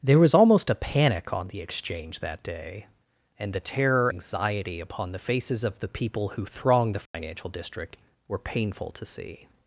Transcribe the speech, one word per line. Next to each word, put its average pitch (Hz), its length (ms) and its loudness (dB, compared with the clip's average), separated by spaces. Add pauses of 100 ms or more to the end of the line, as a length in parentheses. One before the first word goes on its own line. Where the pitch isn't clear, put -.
There 139 160 8
was 165 140 8
almost 214 380 8
a 107 40 2
panic - 560 0
on 92 180 -4
the 98 120 -10
Exchange 80 600 -8
that 80 200 -8
day, 85 460 -10 (500)
and 104 160 -6
the 123 60 -2
terror 131 500 2
anxiety 98 720 -4
upon 90 320 -8
the 95 80 -8
faces 123 440 -2
of 104 160 -4
the - 80 -6
people 107 420 -4
who 101 160 -6
thronged 120 500 2
the 101 40 -4
financial 80 500 -10
district 85 460 -10 (320)
were 98 120 -4
painful 101 500 -4
to - 160 -12
see. - 440 -12 (160)